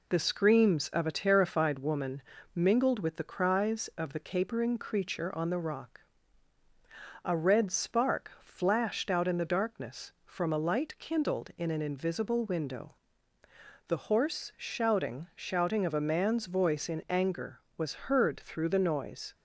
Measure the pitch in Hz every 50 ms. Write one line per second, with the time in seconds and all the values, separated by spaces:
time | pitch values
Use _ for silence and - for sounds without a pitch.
0 | _ _ 185 165 - - - - 196 208 226 226 226 208 175 147 - - - 170
1 | 151 156 - - - 196 196 196 185 - - 165 160 151 143 135 131 151 156 147
2 | 135 135 131 143 - - - - - _ _ 170 170 185 214 247 254 262 254 214
3 | 170 160 - - 160 - - - 185 185 185 190 208 220 226 220 - - _ -
4 | 160 147 - 156 _ - - 180 185 - 233 233 233 233 240 226 - - - 208
5 | 185 - - - 170 185 - 165 165 170 180 180 165 160 151 135 127 - _ -
6 | _ _ _ _ _ _ _ _ _ _ _ _ _ _ _ _ _ _ - -
7 | - - - - - 180 175 165 156 180 202 226 220 180 - - - - - 226
8 | 254 269 - - _ - - - - - - - 180 180 208 233 240 196 - -
9 | - - 185 175 175 180 175 175 170 160 175 185 208 226 _ - 127 113 - -
10 | - - _ _ _ _ - - 180 160 156 156 156 165 185 240 311 - - _
11 | - - 330 320 294 185 135 117 - - - - 170 165 160 156 151 147 143 131
12 | 156 165 165 220 220 208 233 240 226 202 180 165 151 131 131 117 - - - _
13 | _ _ _ _ _ _ _ _ - _ _ - - - - - _ - - 123
14 | - - 214 220 277 320 - - - - _ - - - - - 226 226 220 196
15 | 151 123 117 135 165 - _ - - - 190 180 175 175 214 214 190 165 151 151
16 | 147 151 156 170 190 214 233 233 214 180 175 190 185 170 151 147 - - 160 160
17 | - - 180 180 185 190 180 - 123 - 127 - _ _ _ - 160 147 - -
18 | - - 277 269 220 160 139 - - - - 165 160 165 185 190 190 175 156 143
19 | 127 - 123 - - - - _